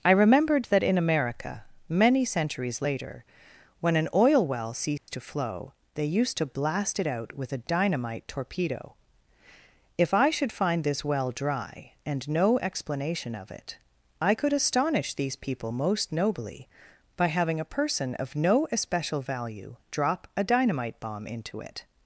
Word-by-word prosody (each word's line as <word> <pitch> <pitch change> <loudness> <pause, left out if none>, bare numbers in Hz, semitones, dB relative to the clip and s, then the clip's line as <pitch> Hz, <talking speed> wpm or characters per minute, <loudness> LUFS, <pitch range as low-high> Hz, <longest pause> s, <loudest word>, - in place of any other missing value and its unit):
I 180 - +7
remembered 265 +7 +6
that 200 -1 +6
in 185 - +3
America, 145 -9 0 0.2
many 235 +10 +5
centuries 130 - -2
later, 130 - -4 0.6
when 170 -1 +3
an 155 0 +2
oil 245 - +6
well 115 -4 -4
ceased 145 +3 -4
to - - -6
flow, - - -6 0.2
they 150 +5 -2
used 245 +3 +1
to 160 - +1
blast 155 +11 -1
it 195 - 0
out 120 -6 -5
with 135 0 -6
a 135 - -3
dynamite 140 - -1
torpedo. 160 +6 -5 1.0
If 175 - +4
I 260 +10 +5
should 280 -6 -1
find 170 -6 0
this 145 0 -1
well 135 -3 0
dry 140 +1 -5
and 140 -2 -5
no 185 +11 +4
explanation 150 - -4
of 95 -3 -12
it, - - -12 0.4
I 185 +6 +4
could 285 +6 +1
astonish 285 +2 +2
these 135 -1 -3
people 120 -4 -6
most 180 - 0
nobly 165 - -2 0.5
by 175 - +3
having 165 -1 0
a 160 - -7
person 280 - -1
of 130 +1 -7
no 205 - +4
especial 175 -9 -1
value 120 -2 -8
drop 150 +4 -1
a 200 - +2
dynamite 200 - +1
bomb 105 -1 -8
into 115 0 -9
it. - - -12
155 Hz, 160 wpm, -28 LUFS, 130-200 Hz, 1.0 s, I